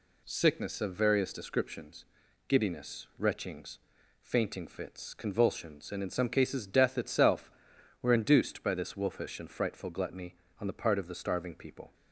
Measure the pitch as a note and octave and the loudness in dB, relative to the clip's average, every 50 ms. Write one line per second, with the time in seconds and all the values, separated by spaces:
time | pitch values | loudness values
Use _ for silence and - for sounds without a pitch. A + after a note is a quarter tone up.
0 | _ _ _ _ _ - - - - E3 - - A2 F#2+ - - A2 G2 F2+ F2+ | _ _ _ _ _ -10 -4 4 4 4 4 4 -6 -6 -4 -4 -4 -4 0 2
1 | A2 G#2+ G#2+ G#2 F#2+ - - - E2 - - B2 - - - E2 D2+ D2 - - | 4 4 4 4 2 -2 -4 -10 -10 -2 -2 -2 -2 -2 -8 -12 -12 -14 -18 -20
2 | - _ _ _ _ _ _ _ _ _ C3+ B2+ G#2+ F#2+ E2+ D2+ C#2 - - - | -20 _ _ _ _ _ _ _ _ _ 2 2 4 2 -2 -4 -8 -12 -14 -14
3 | - _ _ - G2+ G#2+ F#2+ - - F#2+ D#2 D2+ - - - _ _ _ _ _ | -16 _ _ 0 0 0 0 0 -8 -10 -10 -10 -14 -16 -18 _ _ _ _ _
4 | _ _ _ _ _ - - B2 A2+ G2+ - F#2+ E2+ - - - E2+ - _ - | _ _ _ _ _ 0 0 0 0 0 -4 -8 -8 -10 -8 -10 -10 -10 _ -14
5 | - - - - - G#2+ F#2 G#2 A#2+ G#2+ - - - D#2+ D2+ D2 - - G#2 G2 | -14 -14 -12 -6 -6 -2 4 4 4 4 4 -2 -12 -12 -14 -14 -12 -8 -6 -6
6 | G2 F2+ - - B2+ A#2 - C#3 C3 - - C3 G#2 F#2+ - C3 C3 B2+ - B2+ | -6 -4 -2 -2 -2 0 2 2 2 2 0 -6 -6 2 4 4 4 4 2 -4
7 | A#2 - - - C#3 A2+ F#2 - - - _ _ _ _ - - - - _ _ | -4 -2 2 6 6 6 6 2 -6 -18 _ _ _ _ -20 -20 -20 -20 _ _
8 | - B2 A#2+ A#2 G#2+ A#2+ D3 B2+ - - - - _ G#2 F#2 F2 F2 - - G2 | 2 4 4 4 6 6 6 6 6 2 -6 -4 _ -2 -2 -2 -4 -6 -4 -2
9 | G2 F#2+ - - E2+ - - - E2+ D#2+ - - G#2 F2+ - - - F#2 D#2+ F#2 | -2 -2 -2 -4 -8 -6 -6 -10 -12 -12 -2 -2 -2 -2 -2 -6 -8 -6 -2 -2
10 | F#2 D#2 - F#2 F2+ F2 - _ _ _ _ - G#2+ G2 - - - A#2 G#2 G2 | -4 -4 -4 -8 -10 -10 -12 _ _ _ _ -6 -6 -6 -6 0 2 2 2 2
11 | F2+ E2+ F2 - - G#2+ F#2 F2 E2+ F2 D#2+ - - D#2 - - - - _ _ | 0 -4 -10 -6 -2 -2 -2 0 -2 -6 -10 -10 -14 -14 -14 -14 -16 -16 _ _
12 | _ _ | _ _